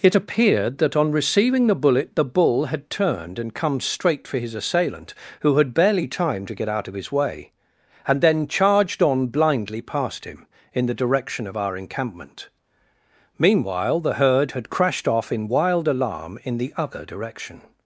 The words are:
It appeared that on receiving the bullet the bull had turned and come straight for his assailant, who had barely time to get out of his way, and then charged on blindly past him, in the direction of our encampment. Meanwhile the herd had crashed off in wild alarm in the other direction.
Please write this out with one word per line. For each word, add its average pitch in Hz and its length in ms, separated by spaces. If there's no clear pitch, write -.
It 190 160
appeared 135 600
that 156 180
on 151 160
receiving 240 560
the 202 80
bullet 135 400
the 156 80
bull 139 420
had 139 240
turned 95 480
and 113 160
come 139 280
straight - 440
for - 120
his 117 160
assailant, 104 600
who 143 160
had 139 160
barely 180 340
time 127 380
to 107 100
get 107 140
out 107 180
of 95 60
his 98 180
way, 107 400
and 139 140
then 160 260
charged 202 540
on 131 260
blindly 117 540
past - 420
him, - 220
in 123 140
the 120 140
direction 127 460
of 98 120
our 98 180
encampment. 95 720
Meanwhile 131 640
the 151 140
herd 135 380
had 120 180
crashed - 380
off 113 260
in 107 160
wild 165 360
alarm 107 580
in 120 140
the 123 200
other 82 280
direction. 90 600